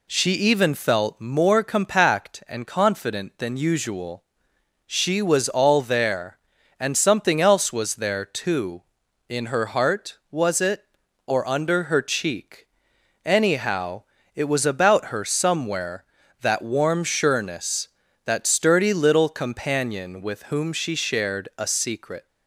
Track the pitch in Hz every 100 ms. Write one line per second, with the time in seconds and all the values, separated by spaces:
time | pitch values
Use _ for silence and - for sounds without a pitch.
0 | _ - 180 190 208 214 180 139 - 113
1 | 107 - 113 143 175 214 214 214 190 190
2 | 170 104 - - - 117 117 180 214 202
3 | 123 104 95 _ 120 127 156 165 117 95
4 | 87 87 _ _ _ _ _ _ _ -
5 | 175 190 196 143 127 127 139 147 117 120
6 | 113 92 90 _ _ _ _ _ 135 139
7 | 196 214 - 156 185 196 - 117 107 -
8 | 107 98 101 - 180 156 95 87 _ _
9 | _ _ _ 120 117 123 113 127 131 202
10 | - - _ 147 170 165 185 202 _ _
11 | _ _ - 131 123 135 156 175 151 151
12 | - - 165 107 _ - _ _ _ _
13 | _ _ - 202 214 135 117 95 90 98
14 | _ _ _ - 147 147 143 135 190 214
15 | - 113 101 - 180 170 113 95 87 92
16 | _ _ _ _ 117 107 113 131 156 170
17 | 165 - 151 127 98 85 - - - _
18 | _ _ - 113 - - 160 175 208 185
19 | 151 151 156 - 123 117 147 139 123 101
20 | 92 92 101 104 - 147 160 156 - 160
21 | - 117 101 98 95 - 107 - - 110
22 | - 90 _ _